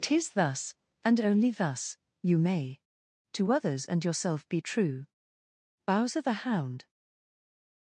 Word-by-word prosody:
'Tis 315 +3 +2
thus 155 -9 0 0.3
and 235 +1 +5
only 210 +3 +4
thus 170 - -3 0.3
you 175 -2 +4
may 160 -6 0 0.5
To 200 +4 +2
others 145 - 0
and 170 +1 -1
yourself 165 -3 -1
be 170 - 0
true. 150 - -1 0.8
Bowser 235 +10 +2
the 255 -3 -2
Hound. 135 - -3
185 Hz, 120 wpm, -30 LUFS, 150-225 Hz, 0.8 s, and